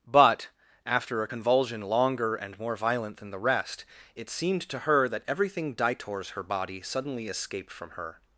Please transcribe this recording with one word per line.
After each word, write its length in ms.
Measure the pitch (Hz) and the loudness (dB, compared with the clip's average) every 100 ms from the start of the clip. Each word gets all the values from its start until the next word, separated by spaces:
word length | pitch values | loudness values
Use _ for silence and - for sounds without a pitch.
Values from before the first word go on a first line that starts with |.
| - | 6
But, 420 | 139 127 110 - _ _ _ | 8 8 6 -6 _ _ _
after 360 | 113 123 - 117 | 0 0 0 -4
a 60 | |
convulsion 560 | 107 120 110 127 123 113 | -2 -2 4 4 4 -4
longer 560 | 98 113 131 127 113 110 | 0 2 4 2 -2 -2
and 220 | 101 95 | -8 -8
more 180 | 117 110 | -6 -2
violent 400 | 113 120 107 104 | 0 0 -4 -10
than 140 | 104 | -12
the 80 | 98 | -4
rest, 460 | 113 120 - - - - - | 0 0 -2 -12 -16 -20 -18
it 160 | - 113 | -16 -12
seemed 320 | - 170 185 | -4 -2 -2
to 180 | - 139 | -4 -6
her 280 | - 143 127 | 2 4 4
that 160 | 113 - | -2 -4
everything 480 | 147 196 180 156 | -2 -2 -2 -6
ditors 560 | 117 120 127 - 98 90 | 0 0 0 -6 -8 -6
her 120 | - | -10
body 400 | 90 98 95 95 | -4 -4 -4 -8
suddenly 440 | - 131 139 123 110 | -6 -6 -4 -6 -6
escaped 460 | 95 - 98 90 | -8 -6 -8 -8
from 180 | - 85 | -14 -12
her. 300 | - 82 - _ | -10 -10 -10 _